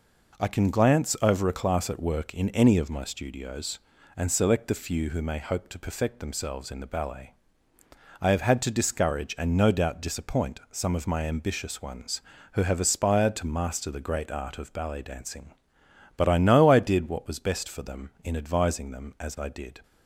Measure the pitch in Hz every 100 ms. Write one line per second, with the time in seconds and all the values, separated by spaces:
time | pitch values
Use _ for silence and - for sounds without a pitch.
0 | _ _ _ _ 98 - 98 110 113 151
1 | - - 107 98 95 - 98 90 - -
2 | 85 78 - 87 92 - 120 95 76 73
3 | 67 - 69 65 64 69 - - _ _
4 | - - 87 - 95 113 - 107 - 82
5 | 78 80 80 78 - 92 - 87 - -
6 | 120 - 76 - 76 67 69 67 67 82
7 | 71 64 65 _ _ _ _ _ _ -
8 | - - 92 95 117 127 127 113 - -
9 | 82 73 71 - 85 87 107 95 82 80
10 | 82 - - 131 71 67 - - 95 87
11 | 90 82 78 80 98 - 78 - 71 62
12 | - - - - - - 90 87 90 -
13 | 101 104 107 107 82 80 85 - 78 71
14 | 71 80 76 76 67 - 71 - 80 71
15 | 67 65 - 73 69 _ _ _ _ _
16 | - - 87 87 92 131 156 127 104 92
17 | 78 85 - 80 98 87 - - 65 65
18 | 69 _ 87 80 73 87 87 80 67 65
19 | 73 - 76 - 71 69 65 - _ _